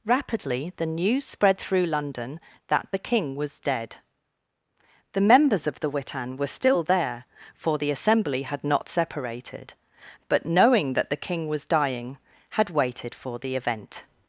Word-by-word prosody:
Rapidly 215 - -1
the 165 - -2
news 190 - +1
spread 195 -6 +4
through 185 -2 +1
London 145 -3 -4 0.3
that - - +1
the 195 - 0
king 190 - -1
was 145 0 -5
dead. 115 -5 -3 1.1
The 195 - 0
members 225 - +6
of - - -3
the 150 - -1
Witan 130 -2 -5
were 140 0 -1
still 260 - +3
there, 160 -9 0 0.3
for 155 -2 -1
the 145 0 -2
assembly 145 -4 +2
had 145 +2 -6
not 145 -1 0
separated, 130 -8 -4 0.5
but - - +1
knowing 175 - +5
that - - 0
the 145 - 0
king 165 -1 -5
was 150 -1 -2
dying 135 -5 0 0.3
had 215 -4 +1
waited 125 -6 -1
for 120 -2 -9
the 130 0 -4
event. 120 -4 -4
150 Hz, 155 wpm, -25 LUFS, 130-190 Hz, 1.1 s, members